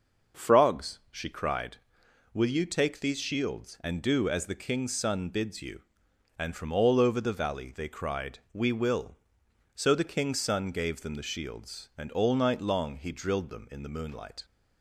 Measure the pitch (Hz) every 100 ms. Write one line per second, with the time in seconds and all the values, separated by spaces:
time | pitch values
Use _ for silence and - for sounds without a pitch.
0 | _ _ _ - - 120 143 76 - -
1 | _ - 82 - 78 65 62 - _ _
2 | _ _ _ 107 120 143 175 - 147 147
3 | 139 139 - 143 123 58 55 - 85 87
4 | 117 143 95 87 85 90 - 127 127 -
5 | 110 98 90 101 110 - 67 50 _ _
6 | _ _ _ - 82 - 80 87 117 127
7 | 123 117 117 92 78 69 65 67 78 -
8 | 80 69 69 - _ 101 120 117 120 113
9 | 57 - _ _ _ _ _ - 143 143
10 | 123 - 143 127 - 101 95 85 85 78
11 | 78 73 73 - 69 57 - - - -
12 | 76 - 113 131 127 123 101 95 78 69
13 | 87 71 92 98 78 58 53 69 71 78
14 | 78 67 50 - - _ _ _